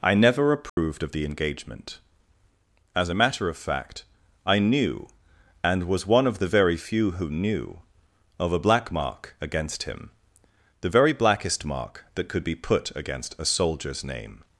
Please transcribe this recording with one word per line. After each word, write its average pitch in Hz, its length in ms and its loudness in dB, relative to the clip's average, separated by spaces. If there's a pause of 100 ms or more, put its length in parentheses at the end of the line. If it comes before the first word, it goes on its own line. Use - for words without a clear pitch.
I 95 120 4
never 123 360 6
approved 82 520 -2
of 73 80 -6
the 76 140 -2
engagement. 73 720 -6 (960)
As 90 120 2
a 87 80 -2
matter 110 360 2
of 80 80 -6
fact, - 480 -6 (400)
I 98 140 4
knew 104 480 0 (580)
and 90 200 2
was 90 220 0
one 120 200 6
of 107 120 -2
the 95 80 0
very 90 300 4
few 107 360 -2
who 85 180 -4
knew 82 500 -4 (580)
of 87 140 0
a 87 80 2
black 110 320 2
mark 71 480 -6
against 78 440 -6
him - 260 -10 (720)
the 90 80 0
very 135 240 6
blackest 104 500 0
mark 67 400 -6 (100)
that 90 140 -4
could 85 160 -4
be 82 100 -2
put - 400 -2
against 71 440 -8
a 80 80 -6
soldier's 78 580 -2
name. 55 400 -12 (160)